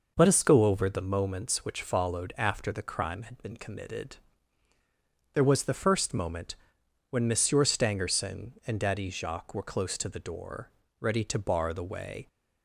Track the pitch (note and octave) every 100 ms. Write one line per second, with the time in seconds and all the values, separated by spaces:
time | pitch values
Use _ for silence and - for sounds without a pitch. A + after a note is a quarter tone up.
0 | _ - F3 F3+ - C#3+ G#2 F#2+ G2 G2
1 | F#2+ G2 G2 F#2 F2+ - - - - F#2
2 | F2+ F2 F2+ - G#2+ - - G#2 - -
3 | D#2+ G#2 A2+ A#2+ G#2 A2+ - G2 - G#2+
4 | C#3 - _ _ _ _ _ _ _ _
5 | _ _ _ D3+ C3+ C3+ - C3 F#3+ F#3+
6 | - A2 E2+ E2+ - - _ _ _ _
7 | _ B2+ A#2 A2 - C#3+ C#3+ - A2+ G2+
8 | F2+ - G2 F#2 G2+ - - A2 G2+ G2
9 | F#2+ - E2+ E2 - G#2 - - F#2 -
10 | G2+ G2+ F#2 F2 F2+ - - _ _ _
11 | A#2 A2+ A2 A2+ G2+ E2+ E2 F2+ F2+ F#2
12 | F#2+ G2 - _ _ _